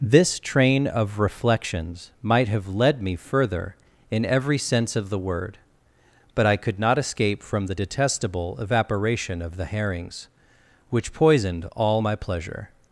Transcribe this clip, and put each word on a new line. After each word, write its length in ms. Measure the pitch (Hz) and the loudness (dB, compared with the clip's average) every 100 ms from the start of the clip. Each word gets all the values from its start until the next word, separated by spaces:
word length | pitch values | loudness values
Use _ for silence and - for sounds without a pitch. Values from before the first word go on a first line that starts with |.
This 360 | 110 143 180 - | 8 6 6 -2
train 480 | - 139 131 135 139 | -2 4 4 4 2
of 320 | 117 104 104 | 0 -2 2
reflections 880 | 104 - 120 113 - 85 82 87 - _ | 0 2 0 0 0 -6 -6 -10 -16 _
might 240 | 107 120 117 | 2 2 2
have 200 | 110 95 | -2 -2
led 360 | 95 127 139 | 2 2 2
me 120 | 95 | -4
further, 600 | 90 - 135 123 87 90 - _ _ _ | -6 -2 0 0 -2 -6 -14 _ _ _
in 160 | 110 | -4
every 320 | 113 131 139 143 | 0 0 0 -2
sense 380 | - 120 117 | 0 0 0
of 160 | 117 98 | -4 -4
the 80 | 101 | -4
word; 400 | 92 87 95 - _ _ _ _ _ _ _ | -2 -4 -6 -12 _ _ _ _ _ _ _
but 140 | - 107 | 2 4
I 100 | 104 | 2
could 220 | - 98 | -2 -2
not 180 | 110 139 | 0 0
escape 460 | 131 - 107 101 | -2 0 0 0
from 240 | - 107 98 | -4 -2 -2
the 80 | |
detestable 840 | 95 98 - 139 - 110 90 85 - | -4 -4 -2 -2 0 -4 -4 -6 -6
evaporation 800 | 104 117 107 104 107 117 - 87 | -2 0 0 -2 0 -2 -4 -6
of 160 | 85 87 | -8 -8
the 80 | 87 | -6
herrings, 640 | 107 104 87 87 - - _ _ _ _ _ _ | -4 -2 -4 -8 -14 -20 _ _ _ _ _ _
which 240 | 120 - | -4 -4
poisoned 540 | - 160 151 98 85 - - | 2 4 6 2 -4 -8 -2
all 240 | 107 110 | 2 2
my 160 | 107 | 0
pleasure. 560 | 107 - 87 82 - 98 _ _ | -4 -4 -6 -6 -12 -14 _ _